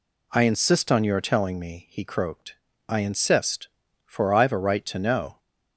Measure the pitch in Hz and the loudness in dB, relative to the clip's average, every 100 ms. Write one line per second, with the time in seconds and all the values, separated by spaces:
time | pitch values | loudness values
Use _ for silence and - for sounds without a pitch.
0 | _ _ _ 120 117 107 - - - 123 | _ _ _ 2 2 2 2 2 2 2
1 | 107 98 - 117 95 90 85 85 _ - | 2 -2 0 0 0 -6 -10 -12 _ -12
2 | 98 - 87 76 - _ _ _ - 110 | -6 -4 -4 -6 -18 _ _ _ -4 -2
3 | 101 98 - 143 - - - _ _ _ | -2 -4 2 2 2 -8 -12 _ _ _
4 | _ - 98 104 131 107 98 101 - 95 | _ -2 2 4 4 2 0 -2 -4 -4
5 | 104 123 73 - _ _ _ | 0 -2 -4 -14 _ _ _